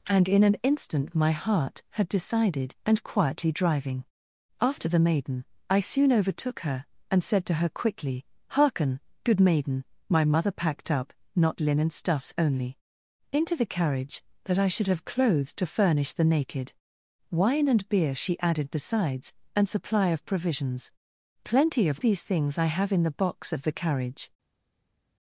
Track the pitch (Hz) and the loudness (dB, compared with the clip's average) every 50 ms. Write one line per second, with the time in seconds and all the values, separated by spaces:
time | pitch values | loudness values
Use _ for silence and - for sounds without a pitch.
0 | _ - 196 190 180 185 196 196 214 202 202 - - 269 294 294 - - - 143 | _ 2 2 2 4 4 4 4 4 4 2 2 0 0 0 0 -2 -2 -2 -2
1 | 135 160 - 160 156 156 156 156 - 220 214 180 135 - _ - _ _ - - | -2 -2 0 0 2 2 0 -2 -2 0 0 0 0 -2 _ -14 _ _ -4 -4
2 | 202 - - 185 - - 233 226 226 202 156 139 131 131 - _ _ 220 220 220 | -2 0 -2 -2 -2 -2 -2 0 0 0 0 -2 -6 -6 -8 _ _ 0 0 0
3 | _ - - 214 165 135 156 - - 165 151 - 185 170 156 143 135 135 131 131 | _ -2 0 2 2 2 0 0 -2 -2 0 0 0 0 0 0 -2 -4 -6 -6
4 | 123 _ _ _ _ _ _ _ _ _ _ _ 233 262 277 - - 165 170 165 | -8 _ _ _ _ _ _ _ _ _ _ _ -2 -2 0 -2 -4 0 2 4
5 | 165 170 165 147 - - 127 127 - - - - _ _ 190 202 190 - - 277 | 4 4 2 0 -2 -4 -6 -6 -8 -12 -20 -20 _ _ 0 0 2 0 2 2
6 | 285 277 254 220 185 190 175 - - 254 240 - - 151 135 127 - _ - - | 4 4 4 4 2 0 -2 -4 -8 -8 -8 -6 -4 -4 -4 -4 -6 _ -20 -20
7 | - _ 196 185 - - 220 196 180 - 165 156 170 165 _ - - 226 - - | -6 _ 0 0 2 2 0 0 0 0 -2 0 0 -2 _ -2 -4 -4 -2 -2
8 | - 135 127 127 - - - - _ _ - 277 294 277 _ - 156 135 131 135 | -4 -4 -4 -4 -8 -14 -20 -20 _ _ 2 2 2 2 _ 0 0 0 -2 -4
9 | _ - - _ _ 240 220 175 190 185 165 151 139 139 131 131 - - - - | _ -20 -20 _ _ 0 4 4 4 4 4 2 0 -2 -4 -4 -6 -10 -20 -20
10 | _ _ 175 160 156 151 151 160 160 208 - - 170 165 143 - _ - 156 135 | _ _ 0 2 4 4 2 2 0 -2 -4 -2 -4 -4 -4 -4 _ -2 -2 -2
11 | - _ - _ - _ _ 180 160 160 - - 151 147 147 147 156 160 - - | -2 _ -14 _ -20 _ _ 2 2 2 0 0 0 0 2 2 0 0 -2 -2
12 | - - 160 139 - - - - 165 151 135 127 127 123 131 _ _ _ _ _ | -2 -2 -2 -2 -2 -6 -2 0 0 0 0 -2 -4 -6 -8 _ _ _ _ _
13 | _ _ _ _ _ _ - 294 320 - 349 262 240 - - 175 175 151 139 131 | _ _ _ _ _ _ -2 -2 0 0 0 -2 -2 -2 0 0 0 0 0 -2
14 | 131 139 - - _ - - - _ - 180 190 196 190 - - 208 190 185 165 | -4 -6 -8 -10 _ -14 -20 -18 _ -2 0 0 2 0 0 0 0 0 0 -2
15 | _ - - 247 262 240 180 143 139 - - - 170 - - - 208 180 156 147 | _ -6 -2 0 2 2 2 2 0 -2 -4 -4 -4 -4 0 2 2 4 4 2
16 | 143 - - - 160 160 165 151 139 - - 131 131 - _ _ _ _ _ _ | 0 -2 0 2 2 2 2 2 -2 -4 -6 -8 -8 -8 _ _ _ _ _ _
17 | _ _ _ _ _ _ 180 160 185 226 277 311 294 277 247 208 190 _ 208 190 | _ _ _ _ _ _ -2 0 2 2 2 2 2 2 2 0 0 _ 0 0
18 | 165 143 135 - - - 175 - - 170 165 151 143 143 - 147 - - 226 220 | 2 0 -2 -2 -2 -2 -2 0 0 0 0 0 -2 -4 -4 -6 -4 -2 -2 0
19 | 185 139 131 131 - - - - - - _ 208 202 - - 208 - - 220 208 | 0 -2 -2 -4 -8 -10 -14 -14 -20 -4 _ 0 0 0 -2 -6 -4 -2 0 0
20 | 196 180 165 147 _ - 196 175 170 180 147 - 143 127 127 120 - - _ _ | 2 2 0 -2 _ -4 -4 -2 -2 -2 -2 -2 -2 -4 -4 -6 -8 -12 _ _
21 | _ _ _ _ _ _ _ _ _ - 226 262 311 320 - 262 196 156 139 - | _ _ _ _ _ _ _ _ _ -2 0 2 2 2 2 0 0 0 0 0
22 | - 233 202 - - - 196 160 147 143 143 170 165 160 156 175 196 196 202 175 | 0 0 0 0 -2 -2 -2 0 0 0 0 0 -2 0 0 -2 -2 0 0 0
23 | 165 165 147 - 190 180 - _ - - 160 143 - 156 151 - 170 165 147 131 | 0 0 0 -2 -4 -4 -4 _ -6 -6 -6 -2 -4 -4 -4 -2 -4 -2 -2 -2
24 | 127 123 131 - - - _ _ _ _ _ _ _ _ _ _ _ _ _ _ | -2 -6 -6 -10 -14 -16 _ _ _ _ _ _ _ _ _ _ _ _ _ _
25 | _ _ _ _ _ | _ _ _ _ _